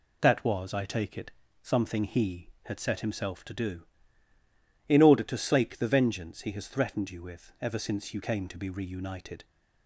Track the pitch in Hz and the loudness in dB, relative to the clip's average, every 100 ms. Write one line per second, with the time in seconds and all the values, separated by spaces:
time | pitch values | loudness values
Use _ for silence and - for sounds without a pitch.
0 | _ _ 139 120 120 98 92 101 98 117 | _ _ 4 4 0 -2 -4 -6 -4 -4
1 | 104 - - - _ _ - 123 110 110 | -4 -8 -14 -18 _ _ -2 0 0 -2
2 | 101 127 104 87 - - - 104 - 110 | -2 0 0 -4 -16 -20 -12 -6 -4 -4
3 | 107 - 98 92 - 104 113 85 - _ | -4 -4 -6 -8 -12 -6 -4 -6 -14 _
4 | _ _ _ _ _ _ _ _ - 147 | _ _ _ _ _ _ _ _ 4 8
5 | 156 127 110 123 - 143 117 - 117 135 | 10 8 4 -6 2 2 2 -2 2 4
6 | 123 92 82 - 107 98 - 131 127 - | 2 0 -12 -10 -8 -8 -8 -4 -4 -2
7 | 98 87 90 87 - _ 120 110 - 101 | -6 -8 -14 -14 -18 _ -6 -6 -4 -6
8 | - 104 - 104 90 87 95 92 92 92 | -6 -8 -4 -4 -6 -8 -8 -8 -8 -8
9 | 95 92 - 87 - _ _ _ | -8 -10 -12 -16 -16 _ _ _